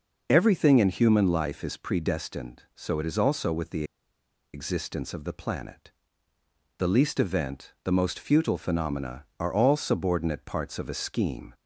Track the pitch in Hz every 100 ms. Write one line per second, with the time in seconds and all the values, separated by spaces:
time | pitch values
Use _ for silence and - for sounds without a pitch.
0 | _ _ _ 135 214 190 151 131 101 -
1 | 117 107 95 85 73 73 78 - - 92
2 | 80 82 - 80 62 - _ _ - 78
3 | 80 90 113 151 95 82 82 80 76 _
4 | _ _ _ _ _ 73 - 90 - 76
5 | 67 82 76 - - 82 53 - - _
6 | _ _ _ _ _ _ _ _ 90 107
7 | 147 - 98 87 69 69 - _ - 92
8 | 92 - - 147 160 90 - 85 78 71
9 | 65 64 - _ 87 87 127 147 - 104
10 | 90 87 80 76 - 85 76 - 69 71
11 | - - 90 60 57 _